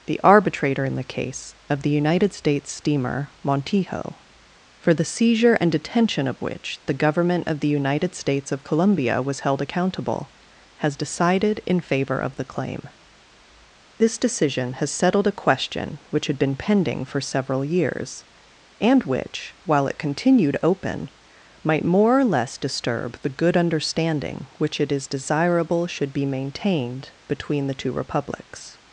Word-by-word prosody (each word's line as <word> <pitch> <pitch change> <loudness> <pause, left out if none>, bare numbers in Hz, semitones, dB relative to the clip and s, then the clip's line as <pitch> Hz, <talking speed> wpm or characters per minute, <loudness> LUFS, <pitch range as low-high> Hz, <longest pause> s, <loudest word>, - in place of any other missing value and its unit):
The 155 - -2
arbitrator 165 -8 +6
in 135 - -2
the 130 - -4
case 130 +1 -8
of 145 -1 -1
the 150 - +1
United 155 +7 +3
States 145 -2 -1
steamer 140 -2 -2
Montijo, 140 +7 -2 0.6
for 170 - +4
the 165 - 0
seizure 230 +4 +4
and 170 -4 +2
detention 160 - +1
of - - -5
which - - -6
the 155 - 0
Government 170 +4 +1
of 160 -2 -2
the 150 - 0
United 145 +5 0
States 140 0 -2
of 140 +1 -5
Colombia 155 - +2
was 140 +1 -4
held 140 -1 0
accountable, 175 +6 -3 0.5
has 150 -2 -1
decided 180 +8 +1
in 180 0 +2
favor 135 -3 -1
of 135 - -4
the - - -5
claim. - - -8 1.1
This 225 0 +3
decision 150 - 0
has 150 +1 -3
settled 200 +6 +2
a 205 - +2
question 150 -1 -1
which 150 +1 -1
had 150 -4 -2
been 135 -2 +1
pending 190 -5 +1
for 140 +2 -4
several 135 0 -2
years, 175 +5 -2 0.5
and 250 +4 +5
which, - - -5
while 140 -3 +3
it - - -8
continued 150 - +3
open, 180 +4 -1 0.5
might 155 -1 +2
more 210 +9 +5
or 275 - +5
less 135 - 0
disturb 125 -3 -4
the 145 - -1
good 165 +7 +1
understanding 160 -4 -1
which 150 -1 -2
it 145 -1 0
is 140 0 -3
desirable 170 +4 +1
should 145 -5 -4
be 140 -1 -1
maintained 135 - -3 0.2
between 145 -1 -3
the 135 - -3
two 130 -1 -4
Republics. - - -7
150 Hz, 155 wpm, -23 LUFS, 140-180 Hz, 1.1 s, arbitrator